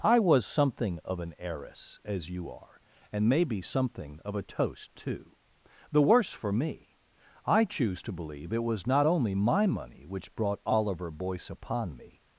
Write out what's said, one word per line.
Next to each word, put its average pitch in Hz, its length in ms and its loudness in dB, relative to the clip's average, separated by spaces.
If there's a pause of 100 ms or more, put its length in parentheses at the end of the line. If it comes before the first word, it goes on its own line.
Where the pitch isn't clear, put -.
"I 233 160 6
was 165 280 6
something 120 580 0
of 87 140 -2
an 85 180 -6
heiress 78 640 -10
as 92 260 -4
you 90 200 -6
are - 320 -16 (300)
and 107 180 2
maybe 131 320 2
something 87 640 -4
of 101 100 -6
a 101 60 0
toast - 540 -6
too. - 400 -8 (560)
The 147 100 4
worse 208 300 4
for - 200 -4
me. 123 460 -4 (480)
I 208 200 4
choose 107 380 -2
to - 80 -6
believe 80 400 -6
it 117 120 0
was 113 240 -2
not 139 180 4
only 147 300 2
my 123 320 2
money 71 400 -4
which 95 300 -8
brought 101 280 -2
Oliver 101 460 0
Boyce 92 400 -6
upon 104 460 -6
me. - 260 -20 (160)